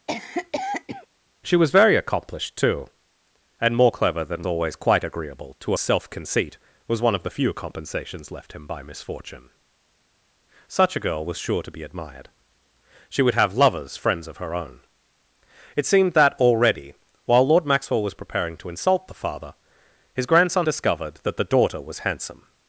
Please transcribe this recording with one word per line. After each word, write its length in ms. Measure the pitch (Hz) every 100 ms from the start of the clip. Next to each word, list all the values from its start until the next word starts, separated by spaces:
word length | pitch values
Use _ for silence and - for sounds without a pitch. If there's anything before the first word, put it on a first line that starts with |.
| - 226 - 349 - - 762 807 - 784 - _ _ _
She 120 | - 175
was 140 | 156
very 240 | 185 214
accomplished, 600 | 120 - 92 - - - -
too, 300 | 127 80 - _ _ _ _ _ _ _
and 160 | 117 117
more 140 | 123
clever 340 | - 98 82
than 220 | 78 85
always 320 | 87 85 82 -
quite 280 | - 98
agreeable 520 | 85 85 78 69 69 -
to 140 | - 95
self 280 | - 101 -
conceit 480 | - 78 120 80 - _ _ -
was 140 | 113
one 140 | 117
of 80 | 98
the 80 | 107
few 240 | - 127
compensations 760 | - 82 80 78 82 73 85 76
left 220 | 80 -
him 140 | 82 76
by 160 | 78
misfortune. 680 | 69 - - 73 - 62 62 _ _ _ _ _ _ _ _ _ _ _ _
Such 280 | - 185
a 100 | -
girl 200 | 104 78
was 140 | 80 87
sure 240 | - 95
to 80 | 82
be 100 | 80
admired. 480 | 73 85 76 67 - _ _ _ _ _ _ - _
She 140 | -
would 100 | 127
have 240 | 113 101 104
lovers 400 | 139 85 69 -
friends 300 | 113 90 80
of 100 | 76
her 160 | 85
own. 280 | 87 73 62 _ _ _ _ _ _ _ - -
It 120 | - -
seemed 260 | 196 190
that 220 | 165 139
already, 580 | - 123 113 117 85 71 - _ _
while 220 | - 120 135
Lord 180 | 165
Maxwell 380 | 147 139 - 120
was 100 | 104
preparing 420 | - 101 101 85 82
to 120 | 92
insult 380 | 85 - 185 -
the 80 |
father, 400 | - 85 76 76 - _ _ _ _ _
his 140 | - 127
grandson 400 | 165 180 190
discovered 560 | 156 - 110 82 78 -
that 120 | -
the 160 | 98 101
daughter 300 | 131 104 80
was 180 | 73 76
handsome. 480 | 101 80 - 64 _ _